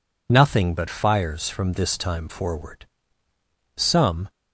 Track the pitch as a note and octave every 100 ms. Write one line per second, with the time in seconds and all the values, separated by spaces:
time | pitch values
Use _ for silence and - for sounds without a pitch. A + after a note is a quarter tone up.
0 | _ _ - B2 C#3+ A#2 F2+ E2+ E2 -
1 | G#2+ G#2+ E2 E2 - - F#2+ F2+ F2+ -
2 | F2+ E2+ D#2 - F#2 D#2 D#2 - - _
3 | _ _ _ _ _ _ _ - - F3
4 | A#2+ E2 G2 _ _